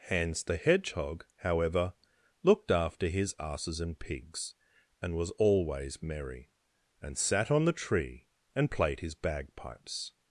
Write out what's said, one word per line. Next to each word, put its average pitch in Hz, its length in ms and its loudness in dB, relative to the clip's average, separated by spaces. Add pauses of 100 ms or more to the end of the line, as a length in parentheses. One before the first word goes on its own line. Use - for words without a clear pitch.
Hans 85 360 0
the 85 140 0
Hedgehog, 85 680 0 (120)
however, 87 560 2 (500)
looked 202 280 4
after 85 360 2
his 98 320 0
asses 78 400 -6
and 85 180 -4
pigs, - 580 -8 (460)
and 87 140 -4
was 85 160 -2
always 78 720 2
merry 69 480 -8 (520)
and 69 160 -8
sat 101 320 2
on 151 160 4
the 170 80 4
tree 65 540 -2 (280)
and 143 140 2
played 76 300 0
his 80 160 -6
bagpipes. - 1000 -8 (160)